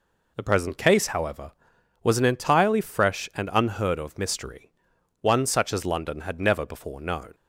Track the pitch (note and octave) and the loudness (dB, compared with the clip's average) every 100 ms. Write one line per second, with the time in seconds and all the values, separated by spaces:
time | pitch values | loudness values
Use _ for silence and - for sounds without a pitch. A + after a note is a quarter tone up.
0 | _ _ _ - G#2+ G2 F2 - D#3+ G3+ | _ _ _ -10 2 2 2 0 4 4
1 | - F2 D#2 C#2+ C#2+ _ _ _ _ _ | 2 -4 -4 -8 -16 _ _ _ _ _
2 | - A2+ B2+ B2+ - D3+ G3+ A3 - - | 0 4 2 2 2 4 4 0 -2 0
3 | G2 - - - G2 G#2 A#2 G2+ G2+ D#2 | 0 0 -10 -8 0 0 0 0 -2 -2
4 | D2+ - G2 - - B1 _ _ _ _ | -6 -6 -6 -6 -8 -16 _ _ _ _
5 | _ _ G#2+ A#2+ C3+ B2+ - G2 F2+ E2 | _ _ 2 2 2 0 0 -2 -2 -4
6 | D#2 D2+ F#2 E2+ G2+ F2+ D2+ D2+ - C#2 | -4 -8 -10 -2 0 0 -4 -10 -12 -10
7 | D#2 E2 A#1 - | -6 -6 -8 -20